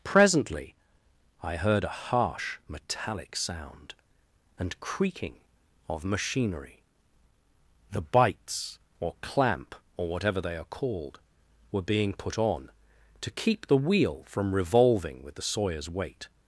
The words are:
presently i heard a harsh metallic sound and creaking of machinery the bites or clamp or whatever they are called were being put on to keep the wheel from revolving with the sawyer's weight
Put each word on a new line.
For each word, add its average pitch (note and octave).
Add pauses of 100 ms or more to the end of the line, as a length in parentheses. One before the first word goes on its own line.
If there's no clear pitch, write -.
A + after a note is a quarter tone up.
presently D#3 (640)
i E2
heard G#2
a F2
harsh - (100)
metallic -
sound D#2 (640)
and F#2
creaking - (540)
of D#2
machinery G2 (1080)
the G2
bites - (200)
or E2+
clamp A2+ (220)
or F2
whatever F#2
they E2+
are D#2+
called F#2 (520)
were G2+
being G#2
put -
on F#2 (520)
to -
keep -
the C#3+
wheel C#3
from G2+
revolving F#2
with C#2
the -
sawyer's E2+
weight E2+ (180)